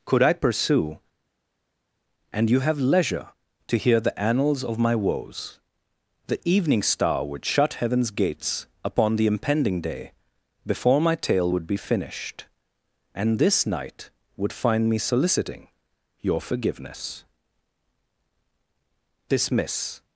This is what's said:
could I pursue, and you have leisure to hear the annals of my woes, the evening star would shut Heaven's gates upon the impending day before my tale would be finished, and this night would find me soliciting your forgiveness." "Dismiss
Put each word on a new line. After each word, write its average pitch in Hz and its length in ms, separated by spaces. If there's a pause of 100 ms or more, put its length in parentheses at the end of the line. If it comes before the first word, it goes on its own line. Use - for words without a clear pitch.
could 123 180
I 147 100
pursue, 113 640 (1300)
and 110 180
you 127 100
have 147 200
leisure 135 500 (380)
to 117 100
hear 113 220
the 113 200
annals 131 440
of 113 160
my 117 160
woes, 78 640 (680)
the - 180
evening 165 360
star 76 440
would 71 180
shut - 320
Heaven's 120 340
gates 98 580 (160)
upon 107 340
the 110 100
impending 107 540
day 71 320 (520)
before 123 360
my 165 140
tale 90 360
would 90 180
be 101 100
finished, - 680 (680)
and 110 240
this 180 260
night 73 440 (260)
would 98 180
find 113 360
me 110 80
soliciting - 720 (520)
your 82 200
forgiveness." - 840 (2000)
"Dismiss - 720 (140)